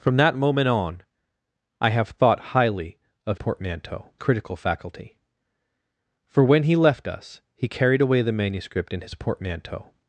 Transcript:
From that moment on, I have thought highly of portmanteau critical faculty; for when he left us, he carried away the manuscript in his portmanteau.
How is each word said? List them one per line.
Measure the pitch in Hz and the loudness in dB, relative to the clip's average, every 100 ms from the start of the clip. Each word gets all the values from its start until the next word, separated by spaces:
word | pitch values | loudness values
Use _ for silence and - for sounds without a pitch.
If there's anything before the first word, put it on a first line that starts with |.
From | 143 127 | 0 2
that | 156 | 2
moment | 131 143 139 131 | 2 0 2 0
on, | 117 87 90 _ _ _ _ _ _ _ _ | 0 -2 -8 _ _ _ _ _ _ _ _
I | 113 | 0
have | 117 107 | 0 -2
thought | - 123 104 | 2 2 2
highly | - 127 117 98 87 - _ _ - | 0 0 2 -2 -8 -14 _ _ -8
of | |
portmanteau | 101 120 - 90 85 - 92 - | -4 -4 -6 -6 -8 -10 -14 -14
critical | _ - 113 - | _ -2 -2 -4
faculty; | 90 92 85 87 - - _ _ _ _ _ _ _ _ _ _ _ _ | -6 -4 -4 -6 -16 -20 _ _ _ _ _ _ _ _ _ _ _ _
for | - | 2
when | 131 151 | 4 4
he | 151 165 | 4 4
left | 160 135 - | 4 2 -8
us, | 87 - - _ _ | -12 -16 -20 _ _
he | 117 | -8
carried | - 127 131 | 0 2 4
away | 135 127 | 2 2
the | 113 | 0
manuscript | 107 101 95 - 92 - | -2 -2 -4 -4 -6 -4
in | 92 | -8
his | - | -10
portmanteau. | - - - 95 82 - - - _ | -8 -6 -6 -6 -8 -10 -14 -14 _